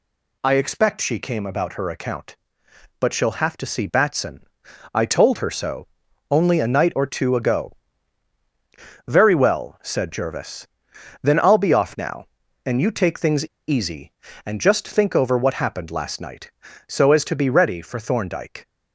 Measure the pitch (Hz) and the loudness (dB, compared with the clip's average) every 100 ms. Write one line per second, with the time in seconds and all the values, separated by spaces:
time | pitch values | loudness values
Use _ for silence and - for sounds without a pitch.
0 | _ _ _ _ 135 135 135 - 214 - | _ _ _ _ 0 2 0 0 -2 0
1 | - 110 - 113 98 98 90 - 92 82 | -6 -6 -6 -6 -4 -4 -4 -4 -6 -6
2 | 123 78 - - _ _ _ - - _ | -8 -10 -12 -20 _ _ _ -20 -20 _
3 | 123 - 120 - 160 - 135 - 98 127 | -2 0 -2 0 -4 -4 -8 -6 -2 0
4 | 143 - 85 67 - _ - - - 110 | 0 -4 -10 -12 -20 _ -20 -20 -4 -2
5 | 113 - 233 233 95 - 85 67 - _ | 0 4 4 4 -4 -4 -8 -8 -14 _
6 | _ _ _ 147 175 175 120 135 170 139 | _ _ _ 2 2 2 2 2 2 0
7 | 139 - 127 123 120 98 - - _ _ | -4 -2 0 0 0 -2 -4 -16 _ _
8 | _ _ _ _ _ _ _ _ - - | _ _ _ _ _ _ _ _ -20 -18
9 | - 147 214 165 123 78 62 - - - | 2 4 6 6 4 2 -6 -14 -8 -4
10 | 87 87 85 78 - - - _ _ - | -4 -4 -6 -8 -12 -18 -20 _ _ -20
11 | - - 139 156 180 208 185 120 98 - | -20 -4 2 4 4 4 4 2 2 -6
12 | 82 - - _ _ _ - 123 196 214 | -8 -10 -16 _ _ _ -4 0 -2 0
13 | 175 165 160 151 156 _ - 135 87 76 | -2 0 0 0 -4 _ -2 -2 -2 -8
14 | - _ - - - 107 185 214 - - | -14 _ -20 -14 -8 0 2 2 0 0
15 | 208 160 127 127 131 - 131 - 82 82 | 2 2 2 2 0 0 -4 -4 -6 -6
16 | 73 - 76 65 - _ - - _ - | -6 -8 -12 -12 -20 _ -20 -20 _ 2
17 | 139 151 - 139 135 139 160 87 - 117 | 4 4 2 0 2 2 2 -2 -8 -10
18 | - 123 95 78 60 - - _ _ | -2 -2 -2 -6 -10 -16 -20 _ _